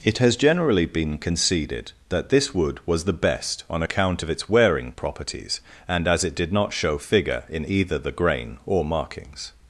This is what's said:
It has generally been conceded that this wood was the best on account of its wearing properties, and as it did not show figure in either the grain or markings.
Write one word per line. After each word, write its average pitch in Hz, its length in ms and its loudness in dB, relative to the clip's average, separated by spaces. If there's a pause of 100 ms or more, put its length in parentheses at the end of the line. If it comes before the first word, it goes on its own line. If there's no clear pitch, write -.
It 110 140 2
has 120 180 4
generally 143 500 4
been 78 340 -2
conceded 78 720 -2 (180)
that 85 200 -2
this 139 260 2
wood 76 320 0
was 85 160 0
the 95 100 0
best 78 560 -2
on 82 140 -2
account 92 420 0
of 78 80 -6
its - 180 -4
wearing 90 440 4
properties, - 680 -8 (300)
and 85 180 0
as 85 160 4
it 82 120 -2
did 87 180 -2
not 104 180 2
show 76 280 -2
figure 67 500 0
in 76 160 -6
either 92 320 0
the 69 140 -4
grain 65 540 -2
or 90 180 0
markings. - 680 -6 (160)